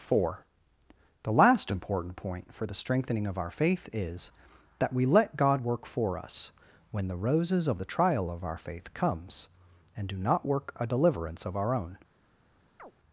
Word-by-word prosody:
Four, - - 0 0.8
The - - -2
last 245 -3 +8
important 90 -2 -3
point 90 -2 -9
for 110 - -5
the 100 - -8
strengthening 120 +1 0
of 95 -2 -6
our 85 -2 -4
faith 175 - +1
is, 90 -5 -4 0.5
that - - +1
we 125 0 +2
let 200 +3 +5
God 140 -1 +4
work 120 -1 -3
for 105 -7 -2
us, - - -4 0.4
when 100 -3 -3
the 90 -1 -5
roses 165 - +2
of 95 -8 0
the 95 - -5
trial 155 - +2
of 85 0 -8
our 80 +1 -5
faith 85 0 -12
comes, 85 +3 -1 0.5
and 100 -2 -6
do 100 - -6
not 95 +7 +1
work 140 0 -1
a 120 - -3
deliverance 120 - +1
of 95 -2 -6
our 100 +6 0
own. 95 -5 -4
105 Hz, 175 wpm, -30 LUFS, 90-140 Hz, 0.8 s, last